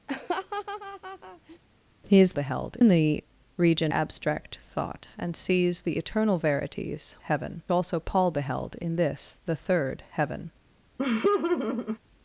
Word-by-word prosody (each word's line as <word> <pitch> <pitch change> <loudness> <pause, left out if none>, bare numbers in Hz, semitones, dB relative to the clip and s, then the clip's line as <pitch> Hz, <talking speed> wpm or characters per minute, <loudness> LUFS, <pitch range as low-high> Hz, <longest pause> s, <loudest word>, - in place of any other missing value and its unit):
He 195 -1 +10
is 185 -1 +7
beheld 145 -5 -4
in 240 - +8
the 155 -5 +4 0.3
Region 165 -2 +4
abstract - - -2
Thought - - -6
and 170 -1 -5
sees 180 -1 +2
the 165 - -2
eternal 215 +1 +1
verities 150 -3 -3
heaven 170 - -3
also 175 -1 +1
Paul 185 +1 +2
beheld 145 -4 -4
in 165 -1 -3
this, 175 - -1
the 165 -2 -1
third, 160 -6 -1
heaven. - - -3
170 Hz, 110 wpm, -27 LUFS, 155-180 Hz, 0.3 s, He